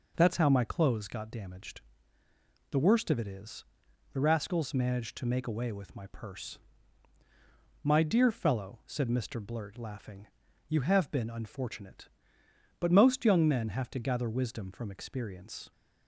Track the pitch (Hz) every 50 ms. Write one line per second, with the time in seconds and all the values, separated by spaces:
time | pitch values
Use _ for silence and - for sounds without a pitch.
0 | _ _ _ - 165 180 - - 165 143 139 127 117 - - - 165 139 117 107
1 | 101 - - 113 110 110 117 113 101 92 92 95 - - - - - - _ _
2 | _ _ _ _ _ _ _ _ _ _ _ _ _ _ - 139 135 185 233 220
3 | - - 147 113 110 101 95 95 98 110 - - - _ _ _ _ _ _ _
4 | _ _ _ 135 135 151 160 156 - - 180 170 151 - - 131 123 123 127 123
5 | 113 - - - 131 120 123 127 123 123 104 110 123 120 104 101 95 - - 107
6 | 98 98 - - - 101 92 - - - - - - - _ _ _ _ _ _
7 | _ _ _ _ _ _ _ _ _ _ _ _ _ _ _ _ - 147 147 156
8 | 165 151 220 240 254 240 - - - 160 127 107 98 95 104 - _ - - -
9 | 135 117 120 123 110 - - 120 104 98 117 117 104 101 104 120 117 107 104 104
10 | - - 101 98 104 - _ _ _ _ _ _ _ _ 151 151 127 151 196 196
11 | 160 - - 131 113 117 117 117 113 - - - 131 113 - - 101 95 - -
12 | - _ _ _ _ _ _ _ _ _ _ _ _ _ _ _ - 170 170 190
13 | 233 262 254 - - 226 190 170 160 156 143 120 113 110 92 127 120 - - 127
14 | 110 135 127 120 123 113 110 127 131 117 - 117 98 98 - - 120 104 95 -
15 | - - - 131 120 104 95 90 92 - - - - - _ _ _ _ _ _
16 | _